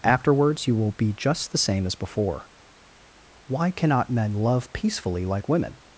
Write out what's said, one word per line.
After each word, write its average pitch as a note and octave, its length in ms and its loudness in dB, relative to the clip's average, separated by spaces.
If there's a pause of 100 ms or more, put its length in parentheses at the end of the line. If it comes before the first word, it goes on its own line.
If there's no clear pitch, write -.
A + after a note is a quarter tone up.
Afterwards C#3+ 600 2
you B2 100 2
will A2 180 2
be G#2+ 240 0
just - 340 -2
the - 60 -6
same F#2+ 280 0
as F2+ 100 -4
before. F#2+ 540 -4 (960)
Why E3 240 0
cannot D3 400 2
men G#2+ 240 0
love A#2+ 380 0
peacefully F#2 520 -2
like G2 240 -2
women? D#3+ 300 -2 (200)